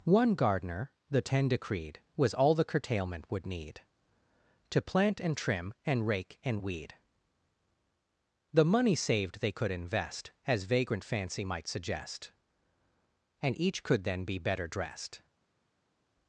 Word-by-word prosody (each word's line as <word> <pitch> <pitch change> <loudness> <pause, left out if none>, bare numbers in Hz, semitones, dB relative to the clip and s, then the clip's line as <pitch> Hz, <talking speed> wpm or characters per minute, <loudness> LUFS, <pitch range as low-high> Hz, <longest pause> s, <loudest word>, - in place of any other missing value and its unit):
One 215 +6 +7
gardener, 100 - 0 0.2
the 130 -3 +4
ten 135 +1 +2
decreed, 105 - -2 0.2
Was - - +4
all 140 +5 +6
the 160 -1 +3
curtailment 95 - -2
would 100 -2 -4
need 85 -5 -9 0.9
To - - +4
plant 195 +2 +2
and 165 -5 -1
trim 100 -3 -2
and 120 -8 +1
rake 95 -5 -2
and 110 -7 -2
weed. 90 -5 -7 1.6
The 160 0 +7
money 225 +3 +5
saved 100 - 0
they 110 -4 +1
could 100 +1 -2
invest 85 -1 -4 0.2
As 95 - +2
vagrant 115 -1 +1
fancy 100 -2 -3
might 90 -3 -5
suggest, - - -6 1.1
And 135 -1 0
each 185 +3 0
could 125 - +2
then 95 -1 -3
be 95 -1 -4
better 95 0 -1
dressed. - - -7
110 Hz, 135 wpm, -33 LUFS, 95-140 Hz, 1.6 s, One